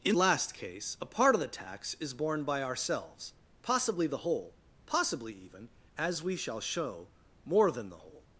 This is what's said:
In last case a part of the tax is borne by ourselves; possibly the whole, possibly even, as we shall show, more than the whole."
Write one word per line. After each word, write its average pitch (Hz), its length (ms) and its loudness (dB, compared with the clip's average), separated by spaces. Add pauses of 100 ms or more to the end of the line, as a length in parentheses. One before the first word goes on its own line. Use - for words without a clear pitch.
In 143 140 4
last 180 400 4
case 95 440 -8
a - 60 -6
part 254 300 6
of 180 60 2
the 135 60 -2
tax - 480 -10
is 139 200 -8
borne 156 300 -2
by 139 180 0
ourselves; - 680 -4 (280)
possibly 214 460 2
the 135 120 -2
whole, 117 380 -2 (300)
possibly 131 480 0
even, 92 340 -16 (260)
as 160 280 -2
we 185 120 0
shall 113 260 -6
show, 101 500 -6 (320)
more 185 260 6
than 113 200 -6
the 85 80 -16
whole." - 280 -20 (140)